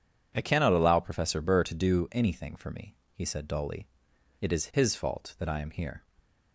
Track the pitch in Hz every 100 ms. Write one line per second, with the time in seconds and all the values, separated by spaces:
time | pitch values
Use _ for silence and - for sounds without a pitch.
0 | _ _ _ 127 - 147 135 87 82 85
1 | - 85 82 78 78 92 82 82 92 90
2 | 87 123 113 80 - - - 76 - _
3 | _ - 90 76 73 73 73 - - _
4 | _ _ _ _ 92 82 - - 120 -
5 | - - - - 82 76 76 - 78 -
6 | _ _ _ _ _